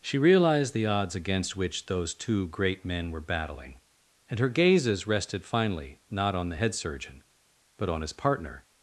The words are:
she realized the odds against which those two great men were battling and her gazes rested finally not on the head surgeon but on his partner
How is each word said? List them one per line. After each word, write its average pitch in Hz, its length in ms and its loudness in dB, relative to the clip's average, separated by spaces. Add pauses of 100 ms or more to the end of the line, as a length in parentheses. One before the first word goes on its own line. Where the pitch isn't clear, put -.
she - 160 -4
realized 156 560 6
the 110 140 0
odds 101 280 0
against 92 400 -2
which 92 300 -4
those 90 280 -2
two 101 340 -2
great 95 360 -2
men 87 280 -4
were 80 100 -8
battling 73 580 -8 (500)
and 107 100 -4
her 131 100 2
gazes 135 560 4
rested 104 400 -2
finally 92 540 -2 (100)
not 98 260 0
on 87 140 -2
the 85 60 -4
head 104 200 0
surgeon - 500 -10 (540)
but 95 120 -2
on 80 120 -2
his 78 120 -8
partner 90 520 -4 (180)